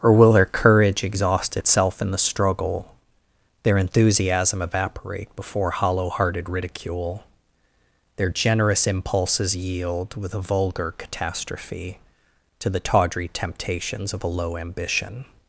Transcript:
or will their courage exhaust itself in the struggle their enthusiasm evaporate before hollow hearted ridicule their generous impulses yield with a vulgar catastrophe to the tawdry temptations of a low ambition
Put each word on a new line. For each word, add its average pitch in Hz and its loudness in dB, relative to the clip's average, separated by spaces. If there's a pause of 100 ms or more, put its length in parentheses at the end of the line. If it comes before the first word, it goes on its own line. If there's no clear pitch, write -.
or 117 6
will 113 10
their 98 6
courage 107 4
exhaust 95 -2
itself 95 0
in 104 -2
the 95 -2
struggle 92 -2 (680)
their 101 4
enthusiasm 95 2
evaporate 92 -6
before 98 -4
hollow 92 0
hearted 87 -2
ridicule 90 -6 (920)
their 95 0
generous 107 2
impulses 92 -2
yield 90 -4
with 101 -8
a 104 -4
vulgar 92 -2
catastrophe - -8 (600)
to - -2
the 95 -2
tawdry 90 0
temptations 95 -6
of 95 -8
a 90 -2
low 85 -4
ambition 87 -6 (220)